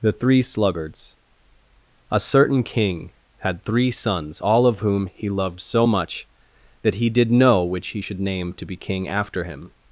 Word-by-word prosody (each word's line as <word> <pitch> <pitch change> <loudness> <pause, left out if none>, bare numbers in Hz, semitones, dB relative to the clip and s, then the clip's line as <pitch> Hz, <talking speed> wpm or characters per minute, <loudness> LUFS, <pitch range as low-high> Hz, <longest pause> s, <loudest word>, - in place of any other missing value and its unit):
The 110 - +4
Three 130 +4 +3
Sluggards 95 -10 -3 1.0
A - - +3
certain 135 -2 +4
king 100 -8 -2 0.3
had 90 -2 -4
three 125 +3 +1
sons, 85 -10 -3
all 115 +4 +4
of 115 -5 +3
whom 100 -3 -1
he 105 - -7
loved 95 -3 -3
so 115 +5 +2
much 100 -8 -1 0.6
that - - +2
he 115 +3 +1
did 120 0 +2
know 120 -7 +6
which 90 +1 -4
he 105 - -6
should 100 -1 -7
name 95 -2 -4
to - - -10
be 95 - -9
king 95 +1 -5
after 100 -3 -3
him. 85 -5 -13
100 Hz, 175 wpm, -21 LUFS, 90-115 Hz, 1.0 s, know